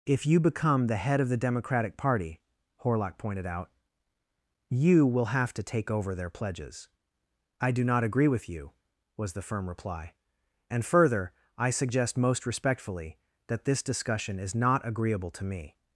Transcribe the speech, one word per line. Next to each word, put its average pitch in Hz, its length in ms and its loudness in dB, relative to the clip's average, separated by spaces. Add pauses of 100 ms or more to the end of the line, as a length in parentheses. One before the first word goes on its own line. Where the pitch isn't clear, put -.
"If 139 200 0
you 160 140 6
become 151 480 2
the 110 100 0
head 139 240 2
of 127 80 0
the 123 80 0
Democratic 120 580 -2
Party," 98 460 -2 (380)
Horlock 107 400 0
pointed 98 260 -6
out, 90 240 -6 (960)
"you 151 380 6
will 120 220 2
have 123 260 -2
to 110 100 -6
take 113 280 -4
over 98 240 -2
their 90 140 -6
pledges." 80 600 -10 (720)
"I 127 120 2
do 123 120 0
not 123 200 2
agree 123 240 4
with 127 220 0
you," 78 240 -12 (420)
was 101 180 -6
the 95 100 -8
firm 98 260 -4
reply, 85 460 -8 (560)
"and 117 120 -2
further, 120 500 2 (220)
I 123 140 0
suggest 123 480 0
most 127 300 0
respectfully 98 720 -4 (260)
that 117 200 -4
this 139 180 0
discussion 110 560 -4
is 95 160 -6
not 123 320 2
agreeable 110 420 -2
to - 140 -10
me." 92 340 -8 (180)